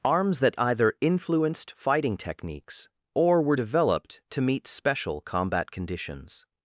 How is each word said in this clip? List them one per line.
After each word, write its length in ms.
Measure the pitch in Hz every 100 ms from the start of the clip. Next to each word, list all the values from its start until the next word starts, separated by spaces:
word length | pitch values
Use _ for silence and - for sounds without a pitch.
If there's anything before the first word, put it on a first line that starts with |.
Arms 360 | 131 165 196 147
that 160 | 131 -
either 360 | 123 117 110 -
influenced 720 | 151 180 - 160 156 160 -
fighting 440 | - 135 147 143 95
techniques, 720 | 87 78 85 73 - - - _ _
or 260 | - 170 175
were 160 | 147
developed 720 | 143 110 156 143 80 _ - _
to 120 | -
meet 260 | 131 135 -
special 540 | - 139 139 - 76
combat 500 | - 90 92 90 87
conditions. 760 | - 90 90 - 69 69 - - _